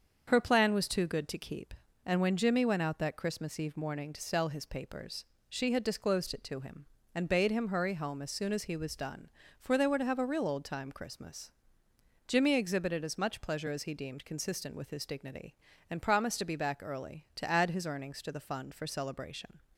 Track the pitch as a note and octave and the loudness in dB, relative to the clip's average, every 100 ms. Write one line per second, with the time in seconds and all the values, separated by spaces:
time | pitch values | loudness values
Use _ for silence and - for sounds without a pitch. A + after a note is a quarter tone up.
0 | _ _ - A#3+ - A#3 G#3+ G#3 F#3+ - | _ _ 4 4 8 6 8 4 2 2
1 | E3+ D#3+ D3+ - - D3+ - - _ _ | 2 0 -2 -8 -6 -8 -8 -16 _ _
2 | - F3+ F#3 F#3 A#3 A#3+ B3 F#3+ D#3+ D#3+ | 0 4 4 6 4 6 4 4 2 2
3 | D#3 - E3+ - D#3 - D#3 D3+ D#3 D3 | -2 0 -4 -2 -6 -4 -4 -2 -4 -4
4 | D3 D3 - E3+ E3 C#3+ - C3 - - | -6 -8 -2 0 0 -2 -6 -8 -8 -10
5 | - - - _ _ - B3 B3 A3+ - | -10 -12 -12 _ _ -2 2 2 0 0
6 | G#3 F#3 - - - C3+ C#3 D3 D3 - | 2 2 0 -8 -6 -8 -8 -14 -18 -20
7 | _ F3 F3 F3+ G#3 A3 A3+ F#3+ F#3 F3+ | _ -4 2 4 4 2 0 0 0 -2
8 | D3 C#3+ C#3+ - G3+ G#3 - E3 D#3 - | -4 -4 -6 -4 -2 -2 -2 -4 -4 -4
9 | C3+ - - _ - _ - C4 C#4 C#4 | -6 -6 -16 _ -20 _ 2 4 4 4
10 | B3 C4 B3+ D#4 F#3+ C#3+ - C#3 C3+ - | 2 0 0 0 2 0 -4 -6 -8 -10
11 | - - E2+ - - _ _ _ _ _ | -12 -12 -14 -14 -16 _ _ _ _ _
12 | _ _ - B3+ C#4 C4+ F3+ F#3+ F3 E3+ | _ _ 2 4 6 4 4 0 0 -2
13 | D#3 - G#3 - - D#3 D#3 D3 - D3 | -4 -2 -2 -2 -4 -2 -2 -4 -6 -6
14 | C3+ C3 - D#3 - F3+ C#3 - C#3 D3+ | -8 -8 -8 -6 -4 -4 -6 -8 -8 -8
15 | - C#3 C3 - - _ - - _ E3+ | -6 -8 -8 -12 -14 _ -20 -20 _ -4
16 | - G#3 A#3 - F3 D#3 C#3+ C#3+ - C3+ | 4 4 4 -2 -4 -2 -2 -2 -6 -6
17 | D#2+ D#3 _ - - E3+ F3 F3+ E3+ C#3+ | -8 -12 _ -6 2 4 4 0 -2 -6
18 | C#3 C#3 - C#3+ - C3+ C3+ - D#3 - | -8 -8 -8 -8 -6 -6 -6 -8 -6 -4
19 | C3+ C3+ C3 - - - _ | -4 -4 -8 -10 -12 -20 _